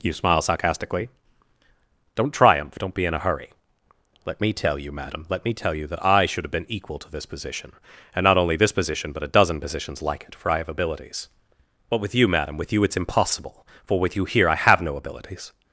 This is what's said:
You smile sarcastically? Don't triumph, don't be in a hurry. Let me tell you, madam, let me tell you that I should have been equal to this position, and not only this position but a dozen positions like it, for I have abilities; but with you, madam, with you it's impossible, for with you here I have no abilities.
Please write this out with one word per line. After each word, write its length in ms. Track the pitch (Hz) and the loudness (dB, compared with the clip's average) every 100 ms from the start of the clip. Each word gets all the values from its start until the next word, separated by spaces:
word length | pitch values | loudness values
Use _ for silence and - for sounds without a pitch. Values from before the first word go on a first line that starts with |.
You 100 | - | -4
smile 280 | 78 92 82 | -2 2 2
sarcastically? 680 | - 82 85 80 - 90 87 _ _ _ _ _ _ _ _ _ _ | 2 0 0 -2 -4 -6 -6 _ _ _ _ _ _ _ _ _ _
Don't 180 | - 131 | -4 -4
triumph, 400 | - 120 76 73 - | 6 6 6 -2 -8
don't 160 | 95 | -6
be 100 | 92 | -2
in 80 | 90 | -2
a 60 | 80 | 0
hurry. 320 | 90 76 - _ _ _ _ _ _ _ | -2 -4 -8 _ _ _ _ _ _ _
Let 160 | - - | -10 -2
me 100 | 107 | -2
tell 280 | 104 80 73 | 0 -2 -2
you, 120 | 71 | -6
madam, 360 | 71 67 78 82 | -10 -10 -10 -6
let 160 | 90 | -4
me 80 | 120 | -4
tell 220 | 117 95 | -2 -2
you 100 | 78 76 | -2 -6
that 160 | - | -2
I 220 | 95 98 | 4 4
should 180 | 90 - | 4 -2
have 80 | 76 | -4
been 140 | 85 80 | -6 -6
equal 300 | 107 - 73 | -10 -8 -12
to 120 | - | -10
this 160 | 76 - | -12 -12
position, 440 | 76 69 - 71 _ _ - - | -12 -10 -12 -14 _ _ -20 -8
and 80 | 90 | 2
not 140 | 95 92 | 4 6
only 180 | 87 | 4
this 160 | 82 107 | 2 2
position 400 | - 80 76 76 | 2 -2 -4 -6
but 120 | 71 | -8
a 120 | 73 | 2
dozen 240 | 104 92 78 | 4 4 2
positions 420 | 71 73 - 69 | -6 -8 -8 -6
like 240 | 76 73 - | -4 -4 -10
it, 80 | |
for 160 | - 87 | -8 -2
I 100 | 82 | -2
have 100 | 82 | -2
abilities; 580 | 80 85 80 64 - - _ _ _ _ _ _ | -4 -4 -4 -10 -14 -16 _ _ _ _ _ _
but 100 | 117 | -4
with 160 | 101 | 0
you, 140 | 120 113 | 2 4
madam, 280 | 82 71 76 | 2 -2 -6
with 140 | 85 | -2
you 140 | 107 | 0
it's 100 | 101 | 0
impossible, 720 | - 90 - - - - _ _ - | 0 0 0 0 -2 -10 _ _ -20
for 140 | - 95 | -2 0
with 160 | 90 | 0
you 80 | 101 | -2
here 260 | 92 117 85 | 0 2 4
I 60 | |
have 260 | 80 - 98 | 4 6 4
no 140 | 82 | 2
abilities. 560 | 71 71 64 - 95 - _ _ | -6 -10 -14 -16 -16 -16 _ _